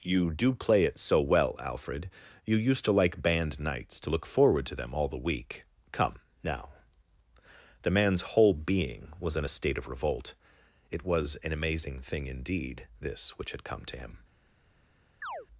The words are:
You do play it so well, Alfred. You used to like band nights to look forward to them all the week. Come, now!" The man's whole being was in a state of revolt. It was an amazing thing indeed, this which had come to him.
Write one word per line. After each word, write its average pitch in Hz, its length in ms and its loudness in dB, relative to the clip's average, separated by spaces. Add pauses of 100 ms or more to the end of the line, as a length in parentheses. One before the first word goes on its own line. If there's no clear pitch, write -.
You 90 300 2
do 120 200 2
play 107 300 4
it 73 140 0
so - 240 4
well, 71 380 4
Alfred. 65 500 -8 (340)
You 110 140 2
used 127 280 2
to 110 60 4
like 95 300 4
band 82 380 0
nights 69 400 -4
to - 100 -4
look 78 160 -2
forward 104 420 4
to - 80 -8
them 62 200 -8
all 73 120 0
the 67 100 -6
week. 64 480 -6 (260)
Come, - 300 -2 (200)
now!" 73 280 -6 (1120)
The 87 80 2
man's 95 300 4 (120)
whole 107 220 8
being 76 640 -4
was 80 180 -2
in 73 80 -2
a 71 120 0
state 71 220 0
of - 120 -8
revolt. 64 460 -4 (540)
It - 160 -6
was 80 320 0
an 80 140 -6
amazing 80 480 -2
thing 69 280 -6
indeed, 65 600 -6 (140)
this - 360 -8
which - 140 -10
had - 140 -12
come - 220 -8
to - 100 -10
him. 60 220 -14 (1400)